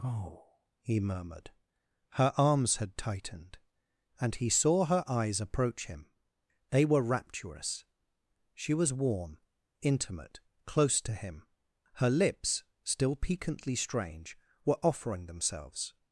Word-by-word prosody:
"Oh!" 110 Hz, -10 st, -7 dB, 0.3 s
he 110 Hz, -1 st, 0 dB
murmured. 90 Hz, -5 st, -6 dB, 0.6 s
Her 135 Hz, +1 st, +4 dB
arms 140 Hz, -4 st, +5 dB
had 105 Hz, -3 st, -7 dB
tightened 95 Hz, -4 st, -8 dB, 0.6 s
and 120 Hz, -3 st, -1 dB
he 120 Hz, -3 st, -2 dB
saw 165 Hz, -, +6 dB
her 180 Hz, +1 st, +3 dB
eyes 110 Hz, -5 st, 0 dB
approach 115 Hz, +3 st, -2 dB
him. 75 Hz, -3 st, -14 dB, 0.6 s
They 135 Hz, +3 st, +6 dB
were 150 Hz, -2 st, +5 dB
rapturous. 125 Hz, 0 st, -4 dB, 0.7 s
She 150 Hz, -, -2 dB
was 160 Hz, -3 st, +3 dB
warm, 100 Hz, -, -2 dB, 0.4 s
intimate, 110 Hz, -, -2 dB, 0.3 s
close 145 Hz, -5 st, +4 dB
to 115 Hz, -, -5 dB
him. 90 Hz, -6 st, -11 dB, 0.5 s
Her -, -, +2 dB
lips, -, -, +2 dB, 0.2 s
still 135 Hz, +2 st, +1 dB
piquantly 155 Hz, -5 st, -4 dB
strange, 85 Hz, -9 st, -4 dB, 0.3 s
were 145 Hz, -, +2 dB
offering 115 Hz, -, 0 dB
themselves. 85 Hz, 0 st, -4 dB
120 Hz, 120 wpm, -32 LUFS, 95-140 Hz, 0.7 s, saw